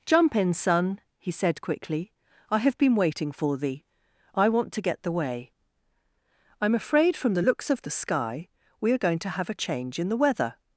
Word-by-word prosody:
"Jump 320 Hz, -5 st, +5 dB
in, 190 Hz, -4 st, +3 dB
son," 180 Hz, +3 st, +1 dB, 0.2 s
he 180 Hz, -, -5 dB
said 170 Hz, -2 st, -1 dB
quickly, 160 Hz, +6 st, -5 dB, 0.4 s
"I 215 Hz, -, +3 dB
have 265 Hz, +3 st, +2 dB
been 265 Hz, -4 st, +5 dB
waiting 160 Hz, -6 st, 0 dB
for 145 Hz, 0 st, -2 dB
thee. 140 Hz, +1 st, -5 dB, 0.5 s
I 195 Hz, +3 st, +5 dB
want 235 Hz, +1 st, +1 dB
to 215 Hz, -, -3 dB
get 180 Hz, 0 st, -3 dB
the 175 Hz, -, -2 dB
way. 125 Hz, -8 st, -4 dB, 1.1 s
I'm 210 Hz, +3 st, +3 dB
afraid 305 Hz, +9 st, +3 dB
from 245 Hz, -7 st, 0 dB
the 175 Hz, -, +1 dB
looks 255 Hz, +9 st, +1 dB
of 275 Hz, -, +1 dB
the 145 Hz, -, -9 dB
sky 145 Hz, +1 st, -3 dB, 0.3 s
we 225 Hz, +2 st, +2 dB
are 255 Hz, -, +3 dB
going 170 Hz, -6 st, +1 dB
to 195 Hz, -, -5 dB
have 185 Hz, +2 st, -4 dB
a 215 Hz, -, -3 dB
change 125 Hz, +4 st, -4 dB
in 175 Hz, +3 st, -1 dB
the 225 Hz, -, 0 dB
weather." 285 Hz, -2 st, +1 dB
185 Hz, 200 wpm, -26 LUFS, 155-230 Hz, 1.1 s, Jump